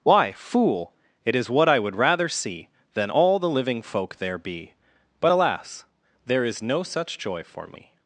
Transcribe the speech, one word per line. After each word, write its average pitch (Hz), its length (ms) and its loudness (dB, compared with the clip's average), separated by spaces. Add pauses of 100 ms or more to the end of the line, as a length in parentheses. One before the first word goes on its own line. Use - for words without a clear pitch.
"Why, 180 280 6
fool, 123 640 0 (320)
it 117 100 2
is 123 140 0
what 151 200 4
I 147 80 6
would 101 180 -2
rather 165 320 2
see 87 420 -8 (260)
Than 101 160 -2
all 185 320 4
the 175 80 0
living 127 340 -2
folk - 340 -6
there 92 220 -6
be; 85 360 -10 (440)
But 175 140 4
alas, 170 560 -2 (400)
there 123 180 0
is 110 160 -4
no 131 220 -2
such - 340 -8
joy 87 260 -6
for 85 240 -14
me!" - 280 -20 (100)